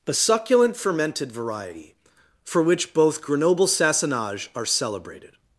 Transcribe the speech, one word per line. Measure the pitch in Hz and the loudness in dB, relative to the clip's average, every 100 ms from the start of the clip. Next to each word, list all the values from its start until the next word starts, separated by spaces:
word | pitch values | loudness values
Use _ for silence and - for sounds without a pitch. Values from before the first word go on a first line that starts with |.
| - | -4
A | |
succulent | 143 - 220 220 247 240 | -2 2 0 4 4 4
fermented | - 202 165 156 - 156 | 0 -4 0 -2 -4 -8
variety | 113 113 107 95 82 78 _ _ _ _ _ | -8 -8 -8 -10 -14 -20 _ _ _ _ _
for | - 175 | -2 0
which | 160 170 - | 2 2 0
both | 160 156 147 | 2 2 2
Grenoble | - 143 165 180 190 | -4 0 2 4 2
Sassenage | - 160 151 160 123 107 101 - 123 | 2 2 2 0 -2 -4 -8 -10 -8
are | |
celebrated. | 110 - 120 98 92 - - _ _ | -4 -2 -2 -6 -10 -18 -20 _ _